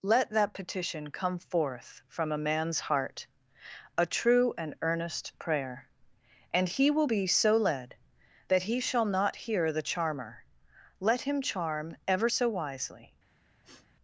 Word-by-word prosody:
Let 225 +5 +4
that 210 -1 +2
petition 175 -5 -5
come 180 +3 -2
forth 150 -8 -3
from 155 +4 -3
a 150 0 -2
man's 160 +2 0
heart, 140 -3 -2 0.7
a 175 - +3
true 245 +6 +4
and 160 -3 -5
earnest 165 0 -2
prayer, 140 -5 -3 0.6
and 180 +1 +3
he 270 +11 +4
will 305 +1 +3
be 220 -9 +1
so 215 +4 +6
led 135 - 0 0.5
that 185 -1 +4
he 230 +5 0
shall 240 -2 +1
not 200 0 +1
hear 180 -9 0
the 155 0 -2
charmer, 155 -9 -3 0.6
let 230 +6 +2
him 285 +1 -1
charm 165 - -3
ever 195 +5 +3
so 240 +1 +3
wisely. 145 - -5
180 Hz, 140 wpm, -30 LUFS, 155-220 Hz, 0.7 s, so